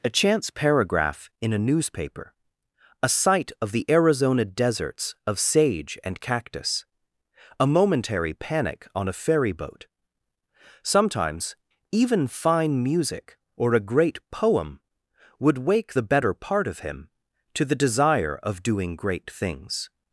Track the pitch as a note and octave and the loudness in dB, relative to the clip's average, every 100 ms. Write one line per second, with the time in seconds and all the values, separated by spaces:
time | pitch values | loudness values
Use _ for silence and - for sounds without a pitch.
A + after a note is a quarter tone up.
0 | A#2+ - G3+ G#3+ - - D3 D3 F#2+ F2+ | -2 0 2 2 -2 -2 2 2 2 0
1 | D2+ D2 - _ A2+ G#2+ A2 D#3+ - - | 0 -4 -20 _ -2 0 2 0 -2 -6
2 | D2 - - _ _ _ _ _ _ _ | -8 -10 -18 _ _ _ _ _ _ _
3 | - - F#3+ F#3+ - - G#2+ A2 - D#3+ | -2 2 2 0 -2 -6 -2 -2 2 4
4 | E3 C#3 C3 B2+ G#2 F#2 B2 A2 D2+ - | 4 4 2 2 0 0 0 0 -6 -6
5 | - - - G2+ - D#3 D3+ E2+ D2 - | -10 -6 -6 -2 2 4 2 0 -6 -10
6 | F#2 F2+ - A#2+ - - - - - _ | -8 -8 -4 -4 -4 -8 -6 -6 -8 _
7 | _ _ _ _ - - C3+ D#3+ G3+ D3 | _ _ _ _ -20 -2 2 4 4 2
8 | A2 G2 E2 D2+ - D#3 F#2+ - - F#2+ | 0 -2 -2 -4 -6 -4 -4 -6 -8 -4
9 | F#2+ - - D#3+ A#2+ D#2 D2 - - _ | -4 -4 0 2 0 -2 -10 -14 -20 _
10 | _ _ _ _ _ _ - - - G3 | _ _ _ _ _ _ -20 -14 0 2
11 | G#3+ G#2 D#2+ D#2+ - - _ _ _ G#3+ | 2 0 -2 -4 -10 -12 _ _ _ 0
12 | B3 A3 C3 - E3 E3 D#3+ C3+ B2 E3+ | 2 2 0 0 0 2 2 0 0 0
13 | C#3+ E2 - _ _ - A#2+ A#2 G2+ B2+ | -2 -6 -14 _ _ -2 2 2 2 2
14 | E3 - _ - A3 D#3 D2+ C#2+ _ _ | 2 -2 _ -2 2 2 -2 -12 _ _
15 | _ _ _ _ C#3 C3+ C3 A3 - C3 | _ _ _ _ 0 2 0 0 0 -4
16 | A2 C#3 A#2 F2+ - G3+ C#3 - D2+ C#2 | 2 2 2 -2 -2 -2 -2 -6 -10 -10
17 | D#2 _ _ _ _ - C#3 C3+ C#3 A2 | -16 _ _ _ _ -4 0 2 2 2
18 | D3+ C#3+ D#2 D2 - F#2 A#2 G2+ F2 E2+ | 2 2 0 -4 -6 -4 -2 -2 -2 -4
19 | G2+ F2 - - F#2+ C#2 - - - _ | -4 -4 -8 -6 -6 -6 -10 -10 -10 _
20 | _ | _